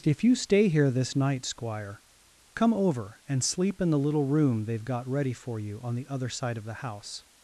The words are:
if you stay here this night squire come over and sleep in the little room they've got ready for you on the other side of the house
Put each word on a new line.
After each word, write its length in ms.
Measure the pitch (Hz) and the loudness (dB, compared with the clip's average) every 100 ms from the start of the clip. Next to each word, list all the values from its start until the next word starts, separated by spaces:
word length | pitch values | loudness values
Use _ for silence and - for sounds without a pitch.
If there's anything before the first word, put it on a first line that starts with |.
if 200 | 160 143 | 0 2
you 120 | 226 | 4
stay 320 | 247 - 202 214 | 4 4 4 4
here 220 | 151 139 | 4 4
this 260 | 127 127 | 2 0
night 300 | 139 135 131 | 0 0 -2
squire 560 | - - 117 107 101 104 _ _ _ _ _ | -6 -8 -8 -8 -10 -14 _ _ _ _ _
come 180 | - 233 | 2 2
over 480 | 208 196 123 104 - - | 4 2 0 -6 -12 -4
and 140 | 135 | -2
sleep 360 | - - 190 196 | 0 0 -2 0
in 120 | 180 | 0
the 80 | 147 | 2
little 260 | 143 151 | 2 0
room 400 | 135 151 143 113 | 2 4 4 2
they've 180 | 107 113 | -2 -6
got 240 | 110 120 123 | -4 -6 -4
ready 260 | 139 135 | -2 -2
for 260 | 120 - 113 | -4 -8 -8
you 200 | 104 104 | -8 -8
on 120 | 123 | -6
the 120 | 120 139 | -6 -6
other 220 | 139 123 | -6 -6
side 280 | - 123 117 | -6 -6 -6
of 80 | |
the 80 | 107 | -8
house 520 | 110 127 104 - - _ _ | -10 -10 -10 -14 -16 _ _